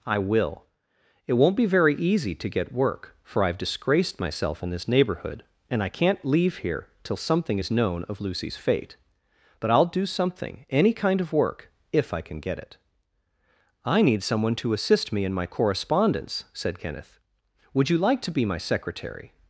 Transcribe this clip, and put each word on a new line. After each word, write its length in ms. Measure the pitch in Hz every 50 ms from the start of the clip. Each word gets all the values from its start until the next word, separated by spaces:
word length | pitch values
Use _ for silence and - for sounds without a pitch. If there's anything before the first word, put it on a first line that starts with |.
| _
"I 120 | 120 107
will. 480 | 104 98 95 110 113 95 73 80 - _ _ _ _ _ _ _ _ _ _ _ _ _
It 60 | - 127
won't 240 | 120 135 175 196
be 100 | 220 240
very 260 | 196 185 185 165 151 143
easy 380 | - 160 175 208 208 139 101 82
to 160 | - - 104
get 220 | - 95 87 -
work, 440 | 123 123 135 117 - - - - _ _ _
for 200 | - - 110 98
I've 160 | 87 87 92
disgraced 600 | 92 - - - - 131 143 170 185 - - -
myself 440 | 95 78 - - - 78 76 - -
in 80 | 87
this 160 | 87 85 -
neighborhood, 560 | - 120 135 139 117 90 - - 80 78 78 - _ _ _ _ _
and 140 | 131 110 101
I 60 | -
can't 360 | - - 170 180 - - -
leave 320 | 131 139 165 175 185 -
here 320 | - - 90 80 67 - _ _ _ _
till 140 | - 104
something 420 | - - - 160 170 - - 107
is 120 | 98 92 -
known 340 | 110 117 117 98 87 87 -
of 160 | - 104 -
Lucy's 360 | 101 98 90 - - - -
fate. 380 | - - - 123 - - - - _ _ _ _ _ _ _ _ _ _ _ _ _
But 120 | - 110
I'll 160 | 117 127 175
do 200 | 170 - 180 196
something 580 | 190 - - 180 185 180 - - - - - - _
any 240 | 131 139 175 226
kind 280 | 226 - - 190 190 190
of 120 | 180 156
work 380 | 156 151 123 85 - - - _ _ _ _ _
if 200 | - 160 131 -
I 80 | - 82
can 200 | 82 - 78 78
get 180 | - 95 87 -
it." 180 | - _ - _ _ _ _ _ _ _ _ _ _ _ _ _ _ _ _ _ _ _ _ _ _
"I 160 | 120 143 214
need 200 | 214 147 110 101
someone 320 | - - 123 107 110 113 117
to 180 | - - 120 110
assist 380 | 104 - - 110 104 - -
me 120 | 110 101 98
in 80 | 95
my 140 | 95 92 87
correspondence," 960 | - - - 120 104 95 - - - 151 175 214 214 120 80 - - - - - _
said 260 | _ - - 98 87
Kenneth. 400 | - - 85 71 65 - _ _ _ _ _ _ _ _ _ _ _ _ _
"Would 180 | _ 135 139 139
you 80 | 170
like 220 | 165 180 220 277 247 -
to 140 | - 160
be 60 | 139 117
my 140 | 101 90
secretary?" 760 | 85 - - 120 - - 87 - - - 55 - - - - _ _ _